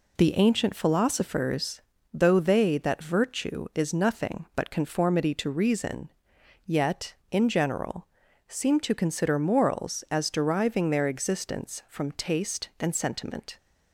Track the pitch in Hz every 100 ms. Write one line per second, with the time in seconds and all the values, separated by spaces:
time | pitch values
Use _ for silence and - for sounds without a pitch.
0 | _ - 165 - 214 226 220 - 160 160
1 | 240 - 190 - 131 135 - - _ _
2 | _ - 175 185 165 208 208 147 143 -
3 | 156 175 254 - - - - - 156 165
4 | 208 - - - - - - - 147 -
5 | 175 175 156 143 147 139 226 226 - -
6 | - _ _ _ _ _ - 160 143 -
7 | - _ _ 190 233 190 139 - - -
8 | - _ _ _ _ - 254 294 - 214
9 | 170 - 160 147 156 254 196 - - -
10 | - 151 151 - 151 175 226 220 165 147
11 | 143 135 - 190 - 95 - - _ -
12 | 147 - - 160 196 - - _ 170 -
13 | 143 - - - - - _ _ _